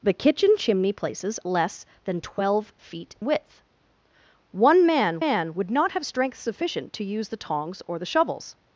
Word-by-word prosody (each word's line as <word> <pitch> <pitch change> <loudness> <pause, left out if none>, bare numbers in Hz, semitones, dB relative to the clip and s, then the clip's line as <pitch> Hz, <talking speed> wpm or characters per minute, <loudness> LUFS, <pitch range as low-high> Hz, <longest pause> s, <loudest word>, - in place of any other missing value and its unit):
"The 200 - +3
kitchen 350 - +5
chimney 200 - +1
places 205 +1 -5
less 180 0 -1 0.2
than 185 -3 -4
twelve 205 +4 -2
feet 170 0 -15
width. 300 +2 -3 0.9
One 295 - +7
man 170 - +2
man 165 0 0
would 195 +2 -4
not 305 +10 +2
have 370 -4 -3
strength 255 -1 -2
sufficient 305 - -5
to 215 - -6
use 210 +1 -5
the 225 - -8
tongs 155 +4 -5
or 170 0 -6
the 180 - -8
shovels. 320 - 0
210 Hz, 165 wpm, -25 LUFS, 180-295 Hz, 0.9 s, One